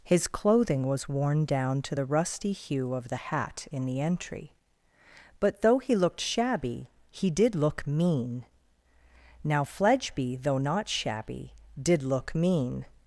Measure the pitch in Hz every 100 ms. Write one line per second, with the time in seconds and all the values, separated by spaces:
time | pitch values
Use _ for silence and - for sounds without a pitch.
0 | - 180 - - 208 226 240 135 131 139
1 | - 139 143 151 151 135 131 135 - 143
2 | 135 151 180 - 208 196 - 135 127 127
3 | 123 127 - 151 113 - - 139 131 131
4 | 151 180 - - 151 _ _ _ _ _
5 | - - - - 202 - 220 262 - 214
6 | 175 - - - 240 220 123 127 127 _
7 | _ - 190 156 240 185 151 - - 147
8 | 175 147 120 120 - _ _ _ _ _
9 | _ - - - 151 147 139 - 202 262
10 | - - 127 127 143 135 139 165 - -
11 | - 107 110 127 131 - - - 135 170
12 | 131 131 - 160 175 175 123 131 131 -